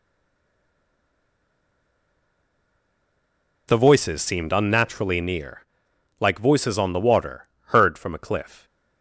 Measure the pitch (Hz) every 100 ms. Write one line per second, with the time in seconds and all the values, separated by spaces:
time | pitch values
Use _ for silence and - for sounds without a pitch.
0 | _ _ _ _ _ _ _ _ _ _
1 | _ _ _ _ _ _ _ _ _ _
2 | _ _ _ _ _ _ _ _ _ _
3 | _ _ _ _ _ _ - 117 135 143
4 | - 76 - 90 80 95 104 113 117 -
5 | 98 87 87 87 67 - _ _ _ _
6 | _ _ 101 92 117 147 127 101 95 87
7 | 113 107 73 62 - _ _ 120 95 76
8 | 95 78 - 95 - - _ _ _ _